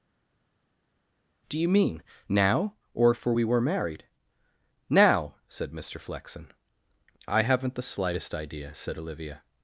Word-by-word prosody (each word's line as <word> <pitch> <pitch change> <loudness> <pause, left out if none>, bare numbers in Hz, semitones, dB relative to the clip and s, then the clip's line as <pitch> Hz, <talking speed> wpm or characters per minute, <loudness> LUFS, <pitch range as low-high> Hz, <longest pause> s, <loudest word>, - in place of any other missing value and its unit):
"Do 155 - -4
you 170 +1 +1
mean 185 - +2 0.3
now, 100 - +2 0.2
or 120 0 +5
for 120 0 -1
we 115 0 +2
were 120 +1 +2
married?" 130 - -2 0.9
"Now," - - +5
said - - -7
Mister - - -7
Flexen. - - -10 0.7
"I 110 +1 +3
haven't 130 +1 0
the 125 - +3
slightest 90 -4 -2
idea," 75 -1 -8
said - - -5
Olivia. 80 -2 -10
110 Hz, 125 wpm, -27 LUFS, 80-125 Hz, 0.9 s, or